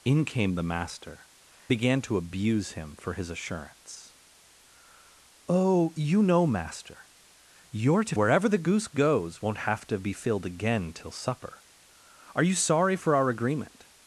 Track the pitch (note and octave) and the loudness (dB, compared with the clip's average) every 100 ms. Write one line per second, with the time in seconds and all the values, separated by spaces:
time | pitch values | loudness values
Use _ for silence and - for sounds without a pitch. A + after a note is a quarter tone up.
0 | A#2+ D3 D3+ B2+ G2 F2 E2+ E2+ E2+ - | 4 2 2 0 0 0 -2 -4 -6 -10
1 | D#2+ D#2+ - _ - - - A#2+ B2 C3+ | -18 -20 -20 _ -20 -20 -4 0 2 0
2 | - G#2 E2+ F#2+ G#2+ A2 F#2+ - D#2 D2+ | 0 -4 -2 -2 0 0 -2 -10 -12 -12
3 | - F2 E2+ E2 - E2+ D2 - - - | -10 -8 -8 -8 -10 -10 -12 -20 -20 -20
4 | - - - _ _ _ _ - - - | -20 -20 -20 _ _ _ _ -20 -20 -20
5 | - - _ _ - F3+ F#3 F#3 E3 E3 | -20 -20 _ _ -2 2 4 4 2 0
6 | D3 G3 G3 F3 E3+ G#2 D#2+ - - - | 2 4 6 4 4 0 -4 -12 -18 -20
7 | - _ - - _ - - G#2+ A#2+ F#3 | -20 _ -20 -20 _ -20 -12 -2 2 2
8 | G#3+ G#2+ G#2 D#3 G#3+ G3+ D#3+ G#3 G#3+ C3+ | 2 2 4 4 4 0 2 0 0 0
9 | C#3+ C3 E2+ - G#2 G#2 - G#2+ - G#2 | 2 2 -2 -4 -4 -2 -2 -4 -4 -4
10 | G2 F#2+ B2 G#2 F2+ F2+ G#2+ A#2 E2 E2 | -4 -4 -2 -2 -4 -4 -2 -2 -4 -10
11 | - - - C3 - - _ _ - - | -14 -8 -6 -6 -12 -18 _ _ -20 -20
12 | - - - - E3+ F#3 - D#3+ F#3+ F#3+ | -20 -20 -6 0 2 2 2 2 2 2
13 | D#3+ C#3+ C3 A2+ A#2 D3 - - - _ | 2 4 2 0 -2 -2 -6 -14 -20 _